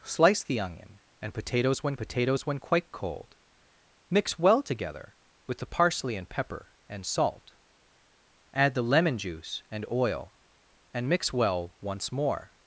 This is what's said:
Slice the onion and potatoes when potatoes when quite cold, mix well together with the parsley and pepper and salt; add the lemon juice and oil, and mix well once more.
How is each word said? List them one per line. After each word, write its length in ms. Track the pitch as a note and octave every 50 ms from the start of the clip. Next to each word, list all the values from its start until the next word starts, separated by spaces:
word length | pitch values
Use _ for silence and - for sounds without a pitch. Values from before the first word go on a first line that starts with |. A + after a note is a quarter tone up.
| -
Slice 380 | - - - D#3+ F#3 G#3+ -
the 180 | - - C3+ A2+
onion 400 | G2 F2+ E2+ - - - G2 - _ _ _ _
and 120 | - G#2+ -
potatoes 500 | A2+ - - - B2 A#2+ C3 C3+ - -
when 120 | D3 C#3
potatoes 500 | - A2+ - - B2 B2 B2 C3+ C3+ -
when 120 | D3+ C#3+
quite 360 | C#3 - - E3+ F3 - _ -
cold, 420 | - G#2 F2 D2+ - - _ - _ _ _ _ _ _ _ _ _ _ _ _ _ _ _
mix 300 | F3 G3+ G#3 - - -
well 240 | E3 F#3 A3 C4+ C#4
together 520 | - B2+ G#2+ F#2+ D#2+ C#2+ C#2+ - - _ _ _ _ _ _ _
with 120 | - B2
the 80 | - C3+
parsley 500 | - - - F3 E3+ - - - B2+ A2+
and 140 | F#2+ F#2 -
pepper 400 | - - C3+ - - - - - _ _ _
and 180 | - G#2+ G2+ F#2+
salt; 460 | - - - D3 A#2+ - - _ - - _ _ _ _ _ _ _ _ _ _ _ _ _ _ _ _ _ _ _ -
add 200 | C3+ C#3 C#3 B2+
the 80 | C3
lemon 360 | A#2 A#2 C3 D#3+ F3 E3 B2+
juice 460 | G#2+ - F#2 E2 D#2+ - - - - - _
and 160 | A2 G#2+ G#2 -
oil, 440 | A#2 B2+ B2+ A2 F2+ C2 - F#2+ _ _ _ _ _ _ _ _ _ _ _ _ -
and 160 | B2 B2 C3
mix 240 | E3+ F#3 - - -
well 400 | B2 A#2 G2+ F#2 F2+ F2 F2 _ _
once 320 | G2+ G2+ G2 G2 - - B2
more. 400 | C3+ D3 C#3 F#2+ - - - _ _ _